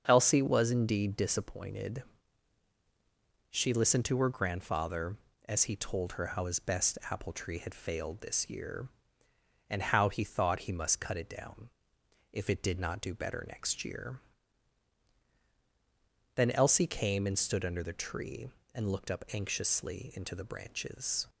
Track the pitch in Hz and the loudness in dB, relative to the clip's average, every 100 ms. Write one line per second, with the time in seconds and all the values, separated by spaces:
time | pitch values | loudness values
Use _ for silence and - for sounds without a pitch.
0 | - 127 - 143 139 120 117 123 110 104 | 10 8 10 6 6 4 6 4 4 4
1 | 101 98 98 - - 98 98 101 101 123 | 2 0 0 0 -4 -10 -8 -6 -4 -6
2 | - - _ _ _ _ _ _ _ _ | -10 -20 _ _ _ _ _ _ _ _
3 | _ _ _ _ _ - 131 113 110 127 | _ _ _ _ _ -2 2 4 4 4
4 | 120 127 131 127 92 90 - 80 82 85 | 2 2 2 0 -2 -2 -2 -2 0 -2
5 | 85 104 _ _ - 107 - 101 - 98 | -4 -6 _ _ -4 0 0 -2 -2 -2
6 | 90 - 87 - 90 87 - 90 - - | -2 -4 -4 -2 -4 -4 -2 0 0 -2
7 | - 95 - - - 85 - - - 82 | -6 -6 -6 -8 -6 -6 -8 -8 -6 -4
8 | 78 104 - - - - 85 - 135 _ | -4 -8 -4 -4 -4 -6 -8 -8 -10 _
9 | _ _ _ _ _ _ _ 104 - 110 | _ _ _ _ _ _ _ -4 2 4
10 | 101 - 104 - 90 92 - 87 80 - | 4 2 -2 2 2 2 -2 -4 0 -2
11 | - 90 82 - - - 113 _ _ _ | 0 -4 -4 -10 -12 -14 -20 _ _ _
12 | _ _ _ 107 104 95 98 90 85 98 | _ _ _ -4 0 0 0 0 -2 -2
13 | 98 90 - 82 50 - - - - - | -6 -4 -4 -4 -8 -8 -4 -4 -4 -6
14 | - 131 _ _ _ _ _ _ _ _ | -6 -10 _ _ _ _ _ _ _ _
15 | _ _ _ _ _ _ _ _ _ _ | _ _ _ _ _ _ _ _ _ _
16 | _ _ _ - 120 123 135 - 170 - | _ _ _ 2 4 6 6 6 2 2
17 | 107 98 101 98 - 101 90 87 85 87 | 0 2 2 0 0 0 0 -2 -4 -6
18 | - - - 135 123 - _ 120 104 95 | -6 -6 -6 -8 -10 -14 _ -2 0 0
19 | - 90 - 107 98 - 98 - - 92 | -2 -6 -4 -6 -4 -2 -2 -2 -2 -8
20 | - - 87 90 107 - - - - - | -8 -8 -8 -8 -8 -10 -8 -8 -8 -6
21 | - - - _ | -4 -4 -4 _